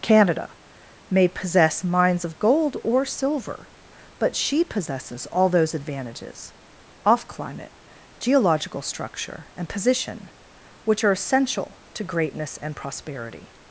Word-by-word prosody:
Canada 205 Hz, -7 st, +5 dB, 0.6 s
may 190 Hz, -1 st, +6 dB
possess 175 Hz, -2 st, +2 dB
mines 180 Hz, 0 st, +3 dB
of 160 Hz, -2 st, -8 dB
gold 285 Hz, +6 st, +3 dB
or 255 Hz, +4 st, +2 dB
silver, 275 Hz, 0 st, -3 dB, 0.5 s
but -, -, +1 dB
she 300 Hz, +4 st, +2 dB
possesses 135 Hz, -, -6 dB
all 185 Hz, +1 st, +3 dB
those 170 Hz, -3 st, +3 dB
advantages 135 Hz, -, -9 dB, 0.5 s
off -, -, +5 dB
climate, -, -, -10 dB, 0.5 s
geological 200 Hz, -, +2 dB
structure, -, -, -7 dB
and 175 Hz, -2 st, -6 dB
position, 250 Hz, +9 st, -1 dB, 0.5 s
which 220 Hz, 0 st, +1 dB
are 205 Hz, -, +6 dB
essential 265 Hz, +7 st, 0 dB, 0.2 s
to 215 Hz, -, -6 dB
greatness 155 Hz, -5 st, -3 dB
and 150 Hz, 0 st, -8 dB
prosperity. 135 Hz, -4 st, -10 dB
180 Hz, 120 wpm, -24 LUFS, 155-225 Hz, 0.6 s, may